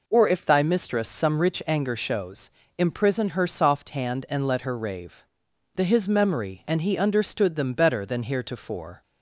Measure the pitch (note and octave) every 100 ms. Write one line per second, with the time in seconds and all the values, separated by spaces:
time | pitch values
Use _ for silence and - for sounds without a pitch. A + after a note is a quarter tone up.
0 | _ A#3 G3+ F3 - C#3+ D3+ F3+ - A#2+
1 | A2+ - D#3 D3+ F3+ - - D#3 C3 A#2
2 | - A2+ F#2 G2 - _ _ - F3 -
3 | G#3 G3+ G#3 D#3 F3+ - D3+ C#3+ - C#3+
4 | B2 B2+ - C#3 C3+ B2+ C3 A#2+ A2 F#2
5 | F2 - _ _ _ _ _ - F3+ A#3
6 | F#3+ G#3 G#3 C#3+ G2 F#2+ - D#3+ F3 F3+
7 | G#3 G3+ G3+ - F#3+ D#3 C3 A#2+ E3 A#2+
8 | G2+ B2 A2+ C3 A#2+ B2 - G2 E2 F#2
9 | _ _